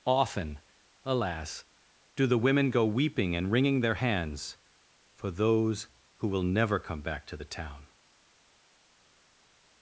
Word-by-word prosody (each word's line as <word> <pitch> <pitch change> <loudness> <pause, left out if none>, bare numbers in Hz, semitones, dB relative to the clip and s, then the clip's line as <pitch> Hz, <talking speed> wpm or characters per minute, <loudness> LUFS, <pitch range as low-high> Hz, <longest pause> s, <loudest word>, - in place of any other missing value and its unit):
Often, 105 - +1 0.4
alas! 90 -12 -2 0.5
do 135 - +3
"The 125 -2 +4
women 135 +2 +4
go 120 -2 +4
weeping 120 - +1
and 90 +3 -2
wringing 135 +2 +4
their 115 0 +1
hands, 85 - -2 0.6
For 100 - -7
those 110 +2 +1 0.3
who 110 - -3
will 95 -1 -1
never 105 +2 +2
come 80 -4 -8
back - - -6
to - - -11
the - - -12
town." 75 -3 -11
110 Hz, 130 wpm, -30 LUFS, 85-125 Hz, 0.6 s, The